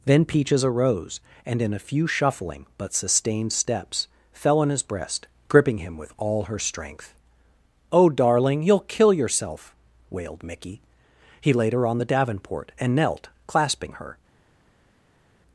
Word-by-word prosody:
Then 140 +4 +5
Peaches 145 -3 +1
arose, 125 -1 -1 0.3
and 120 -1 -3
in 110 -3 -1
a 100 - -7
few 150 +9 -2
shuffling 95 - -2
but - - -10
sustained 110 0 +1
steps - - -2 0.3
fell 150 +1 +2
on 150 -1 +1
his 140 -3 0
breast, - - -7 0.2
gripping 135 -6 +5
him 85 -2 -12
with 75 - -15
all 105 0 -3
her 105 -1 -8
strength. - - -7 0.8
"Oh 175 +1 +7
darling, 130 +1 +2
you'll 195 +1 +3
kill 215 -3 +5
yourself," - - -3 0.3
wailed 85 -4 -11
Mickey. 90 +4 -14 0.6
He 150 - +3
laid 115 -2 +1
her 125 -1 +1
on 115 +1 -1
the 120 - -2
davenport 130 -8 -3
and 125 -1 -1
knelt 155 +3 -1 0.2
clasping - - -1
her. - - -15
125 Hz, 145 wpm, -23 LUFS, 110-145 Hz, 0.8 s, Oh